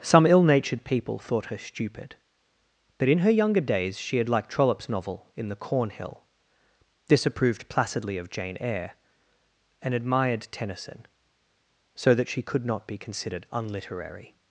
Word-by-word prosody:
Some 165 -1 +9
ill 180 +3 +9
natured 140 -6 +4
people 125 -3 -2
thought - - -2
her - - -8
stupid, - - -9 0.8
but 130 - +1
in 150 +5 +6
her 195 +5 +5
younger 215 -3 +4
days 95 - -1
she 130 - -2
had 115 -1 +1
liked 110 -3 0
Trollope's - - +1
novel - - -6
in 110 -2 -7
the 100 - -6
Cornhill, 115 -1 -4 0.8
disapproved 120 -5 +2
placidly 100 -2 -1
of 90 -1 -10
"Jane 95 -1 -6
Eyre," 105 -8 -5 0.8
and 130 - -3
admired 120 -2 0
Tennyson, 100 -6 -9 0.9
so 125 -2 +5
that 125 +1 0
she 125 - -3
could 125 0 -3
not 110 -3 -4
be 105 - -8
considered 95 -4 -7
unliterary. 100 -6 -8
120 Hz, 150 wpm, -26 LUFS, 100-130 Hz, 0.9 s, Some